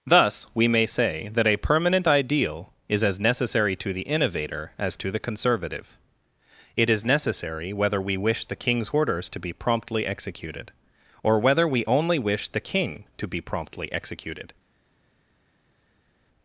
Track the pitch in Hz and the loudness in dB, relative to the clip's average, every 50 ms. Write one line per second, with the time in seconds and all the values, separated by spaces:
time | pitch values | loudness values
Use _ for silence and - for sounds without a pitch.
0 | _ 127 165 180 127 104 - - - - - 117 117 117 117 113 113 107 - - | _ 6 6 6 6 4 0 -4 -10 -4 2 2 4 6 6 4 2 2 2 0
1 | 120 95 78 80 90 104 110 113 110 107 104 101 - - 151 160 170 175 180 185 | 0 0 0 -4 -8 -2 0 2 4 4 2 2 2 2 2 4 4 2 0 2
2 | 175 170 147 143 135 123 143 151 110 78 76 80 - - _ _ _ - 107 101 | 2 4 2 2 2 2 0 0 0 0 -4 -8 -12 -14 _ _ _ -2 0 2
3 | 110 101 92 98 104 113 123 - 127 113 - 117 107 101 95 - - 101 92 92 | 2 2 0 2 2 0 2 2 -2 0 2 2 2 2 0 -2 -4 -4 -4 -4
4 | - - 147 160 147 107 85 80 76 - 78 76 76 - - - 101 92 - - | -4 -4 -2 0 0 -2 -2 -4 -6 -6 -8 -10 -10 -12 -8 -6 -4 -4 -4 -4
5 | - 95 95 107 - 113 110 - - 123 120 101 87 76 76 - - - - _ | -6 -4 -4 -4 -6 -6 -6 -2 0 0 0 0 -2 -6 -8 -10 -12 -16 -20 _
6 | _ _ _ _ _ _ _ _ _ _ _ - - _ _ - 117 110 113 104 | _ _ _ _ _ _ _ _ _ _ _ -20 -20 _ _ 0 4 4 2 2
7 | 110 117 139 151 - 131 101 - - 80 80 80 82 92 104 101 101 101 101 98 | 2 0 0 2 2 0 -2 -2 -4 -6 -6 -6 -6 -6 0 0 2 2 2 0
8 | 95 98 98 95 98 110 113 - - - 98 - - 123 120 120 110 - - 151 | -2 -2 -2 0 0 0 0 0 -4 -10 -10 -4 -2 0 0 0 -2 -2 0 0
9 | 156 131 90 85 - - - 95 90 90 82 _ - 120 117 113 - - 113 110 | 0 0 -2 -4 -6 -8 -10 -8 -8 -8 -10 _ 0 0 0 0 -2 -4 -4 -4
10 | - 80 101 - - 98 87 - - 80 76 - - - _ _ _ _ _ _ | -2 -4 -6 -6 -8 -10 -10 -10 -12 -12 -12 -12 -14 -16 _ _ _ _ _ _
11 | _ _ _ _ - 110 110 107 107 131 139 151 170 160 135 120 - 110 120 143 | _ _ _ _ 2 2 4 6 4 4 4 4 2 2 2 0 2 2 2 2
12 | 160 170 175 151 107 104 101 104 - - - 110 _ - - 190 175 92 76 - | 2 2 0 0 2 0 0 0 -4 -6 -6 -6 _ -2 -2 -2 -2 -2 -6 -10
13 | - _ _ - - 90 87 87 - - - 87 80 - - - 82 - - 85 | -16 _ _ -8 -6 -6 -6 -8 -6 -4 -6 -6 -6 -8 -10 -10 -8 -6 -6 -6
14 | - - - - - 90 80 - 90 - - _ _ _ _ _ _ _ _ _ | -6 -8 -12 -10 -10 -10 -10 -10 -12 -16 -18 _ _ _ _ _ _ _ _ _
15 | _ _ _ _ _ _ _ _ _ _ _ _ _ _ _ _ _ _ _ _ | _ _ _ _ _ _ _ _ _ _ _ _ _ _ _ _ _ _ _ _
16 | _ _ _ _ _ _ _ _ | _ _ _ _ _ _ _ _